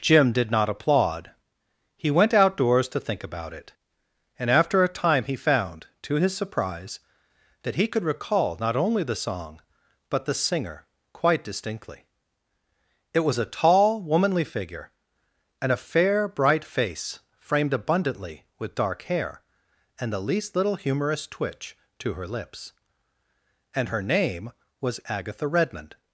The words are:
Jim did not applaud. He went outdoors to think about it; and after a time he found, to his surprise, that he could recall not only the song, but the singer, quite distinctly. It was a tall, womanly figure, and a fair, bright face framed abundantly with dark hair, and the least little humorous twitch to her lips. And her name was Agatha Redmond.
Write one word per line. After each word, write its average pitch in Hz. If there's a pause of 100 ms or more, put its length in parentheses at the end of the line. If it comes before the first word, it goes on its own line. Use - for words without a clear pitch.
Jim 147
did 117
not 107
applaud. 101 (640)
He -
went 185
outdoors 147
to 139
think -
about 82
it; - (640)
and 123
after 165
a 180
time 147
he 135
found, 113 (160)
to -
his 185
surprise, 92 (640)
that 110
he 202
could 226
recall 151
not 113
only 196
the 123
song, 85 (480)
but 135
the 147
singer, 101 (260)
quite 170
distinctly. 107 (1080)
It 160
was 151
a 113
tall, 202
womanly 175
figure, 87 (680)
and 131
a 120
fair, 202
bright 147
face - (180)
framed 147
abundantly 117 (120)
with 107
dark 98
hair, 139 (560)
and 120
the 98
least 190
little 196
humorous 143
twitch - (220)
to 104
her 87
lips. - (1040)
And 120
her 107
name 113 (260)
was 123
Agatha 104
Redmond. 143 (180)